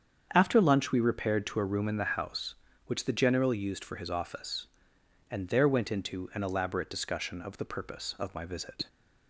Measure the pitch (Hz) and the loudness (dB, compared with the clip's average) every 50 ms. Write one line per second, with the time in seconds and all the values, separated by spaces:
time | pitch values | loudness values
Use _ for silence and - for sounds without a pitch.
0 | _ _ _ _ _ _ - 175 190 - - 233 190 151 139 139 - - - 123 | _ _ _ _ _ _ 4 4 6 8 6 6 8 8 6 6 4 2 2 4
1 | 113 120 - - - 110 107 107 98 - - 110 101 95 101 101 104 107 107 104 | 4 4 2 2 0 2 2 2 0 0 -2 -2 0 2 0 0 0 0 -2 -2
2 | 101 - - - 82 - - - - - - _ - _ _ _ _ - 123 - | -2 -2 -2 -4 -4 -6 -8 -10 -10 -10 -12 _ -20 _ _ _ _ -6 -4 -2
3 | - - 120 - 135 123 127 127 131 131 120 104 98 98 95 - - - - 98 | -2 -2 0 2 4 4 4 4 2 2 0 0 -2 -4 -4 -4 -8 -12 -10 -8
4 | 87 87 87 87 85 - - - - - - - - _ _ _ _ _ _ _ | -6 -4 -2 -2 -4 -4 -10 -12 -10 -10 -10 -10 -10 _ _ _ _ _ _ _
5 | _ _ _ _ _ _ 117 101 95 90 110 123 143 143 135 123 107 - 110 101 | _ _ _ _ _ _ -8 -6 -4 0 2 4 4 4 4 2 0 0 -4 -4
6 | 95 - - 92 92 - - 107 98 92 92 95 92 90 95 92 82 - - - | -4 -6 -6 -8 -8 -6 -6 -4 -4 -2 0 -2 -2 0 -2 -4 -4 -4 -6 -8
7 | - - 87 82 - - 92 87 90 101 101 - 110 - - 98 92 - - - | -4 -4 -4 -4 -4 -8 -8 -8 -10 -10 -8 -10 -10 -8 -6 -8 -8 -8 -12 -10
8 | - - - - 101 95 - 82 85 87 90 82 - - - - - - _ _ | -10 -12 -8 -8 -8 -8 -6 -10 -8 -6 -8 -8 -8 -10 -10 -10 -12 -12 _ _
9 | _ _ _ _ _ | _ _ _ _ _